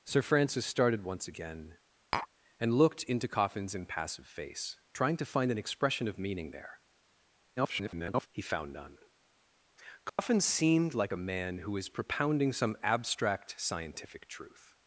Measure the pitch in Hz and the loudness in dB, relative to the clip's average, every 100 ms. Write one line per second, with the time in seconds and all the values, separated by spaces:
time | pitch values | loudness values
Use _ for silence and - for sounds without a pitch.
0 | - 143 - 147 143 127 - - 123 113 | 2 0 4 4 4 0 -2 4 4 4
1 | 92 92 - 78 82 80 78 82 _ _ | -2 -6 -6 -8 -8 -8 -12 -18 _ _
2 | _ 147 147 _ _ _ 117 120 156 - | _ -4 -4 _ _ _ 0 6 6 4
3 | - 123 117 - 101 104 98 95 87 - | -2 -2 0 0 0 0 -6 -6 -6 -6
4 | 80 - - - 73 - - - _ - | -6 -8 -12 -10 -10 -8 -10 -12 _ -2
5 | 135 165 139 139 127 107 - - 139 - | 0 0 -2 0 2 0 -4 -2 0 0
6 | 113 95 98 92 78 67 - - _ _ | -2 -2 -4 -4 -6 -10 -16 -18 _ _
7 | _ _ _ _ _ - 135 - 101 85 | _ _ _ _ _ -2 -2 0 -4 -4
8 | 85 123 - - - 85 73 73 69 71 | -2 -2 -2 -10 -4 -4 -4 -10 -14 -18
9 | - _ _ _ _ _ _ - - - | -20 _ _ _ _ _ _ -20 -20 -14
10 | - - - 226 - - 160 160 165 120 | -4 -4 4 4 4 4 6 6 4 2
11 | 101 90 92 92 92 90 101 101 95 - | 0 0 0 0 -2 -2 -2 -4 -4 -6
12 | 113 - 147 151 139 123 113 107 104 120 | -4 0 2 4 2 2 0 0 2 2
13 | 120 - 110 98 - - - 87 80 - | 0 0 0 0 -6 -8 -4 -4 -6 -8
14 | - - - - - - - _ | -14 -16 -16 -16 -16 -18 -20 _